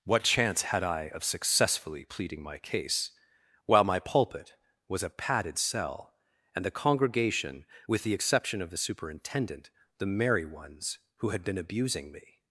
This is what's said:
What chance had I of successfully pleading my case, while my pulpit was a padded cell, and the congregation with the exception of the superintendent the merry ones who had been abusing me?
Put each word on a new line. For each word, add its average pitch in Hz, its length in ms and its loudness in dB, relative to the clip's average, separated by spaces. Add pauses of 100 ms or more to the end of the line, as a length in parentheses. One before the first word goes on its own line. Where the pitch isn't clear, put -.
What 110 200 4
chance 113 400 4
had 92 200 0
I 80 260 -2
of - 140 -8
successfully - 800 0
pleading 85 360 -8
my 73 160 -10
case, - 540 -4 (540)
while 104 180 8
my 95 160 4
pulpit - 560 0 (320)
was 95 160 -2
a 87 60 -4
padded 95 500 -2
cell, - 560 -4 (420)
and 92 80 -2
the 95 80 -2
congregation 117 960 0 (220)
with 110 160 2
the 107 100 0
exception 110 480 0
of 82 100 -6
the 87 60 -8
superintendent 80 920 -6 (280)
the 98 80 -4
merry 104 380 2
ones 76 540 -10 (180)
who 110 140 -2
had 101 120 -4
been 95 140 -2
abusing 90 540 -4
me? - 300 -20 (100)